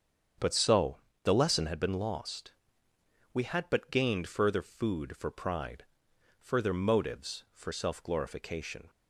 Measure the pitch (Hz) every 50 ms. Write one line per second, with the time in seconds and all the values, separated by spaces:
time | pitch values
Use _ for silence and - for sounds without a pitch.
0 | _ _ _ _ _ _ _ - - 90 - - - - 113 101 78 67 67 -
1 | _ _ _ _ _ 101 95 117 143 170 - - 82 78 85 76 85 92 95 92
2 | 104 113 95 - - - - - - - _ _ _ _ _ _ _ _ _ _
3 | _ _ _ _ _ _ _ 123 120 - - 175 170 _ - 117 - - - 127
4 | 131 123 107 92 85 - - - 107 104 95 95 - - - - 117 110 95 80
5 | 71 65 - - - 80 - - - 95 90 82 69 60 60 - - _ _ _
6 | _ _ _ _ _ _ _ _ _ - - 123 104 101 92 90 95 107 113 107
7 | 87 65 60 64 - - - - - _ _ - - - - - - 87 80 -
8 | _ - 85 80 67 - - 71 - - 85 82 78 - - - - - _ _
9 | _